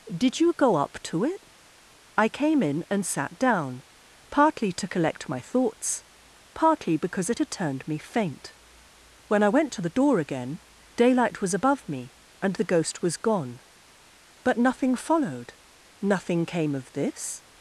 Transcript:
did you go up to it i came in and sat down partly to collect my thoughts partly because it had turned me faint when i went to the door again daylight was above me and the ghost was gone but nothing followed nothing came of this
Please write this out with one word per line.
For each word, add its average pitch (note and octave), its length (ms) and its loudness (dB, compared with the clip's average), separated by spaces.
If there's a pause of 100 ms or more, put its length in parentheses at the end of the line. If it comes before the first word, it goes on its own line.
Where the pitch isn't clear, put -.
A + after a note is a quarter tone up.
did A3+ 300 0
you E4+ 140 4
go A#3 240 4
up - 260 -2
to E3 200 -2
it F4 200 -4 (720)
i G#3+ 140 2
came D4 320 0
in D3+ 280 -2
and G3+ 140 0
sat - 340 -4
down D3+ 460 0 (460)
partly C#4+ 420 2
to - 160 -6
collect - 400 -2
my B2+ 120 -6
thoughts - 640 -4 (500)
partly D#4 420 2
because F3 320 -4
it A#3 120 -2
had D4+ 120 -2
turned C#3 380 -4
me D3+ 100 -4
faint - 560 -6 (720)
when G#3 160 2
i G#3 60 4
went C#4 260 2
to G3+ 80 -6
the E3+ 140 -4
door C4 240 4
again C#3 420 -6 (360)
daylight B3 440 4
was G3 140 -2
above C4 340 2
me C3 260 -8 (280)
and F#3+ 120 0
the - 160 -2
ghost E3 300 2
was F3 160 -2
gone D3 460 -2 (800)
but A#3+ 160 0
nothing B3+ 360 2
followed G3+ 600 -2 (480)
nothing F3+ 420 0
came D#3 300 -2
of C3 180 -8
this - 500 -6 (180)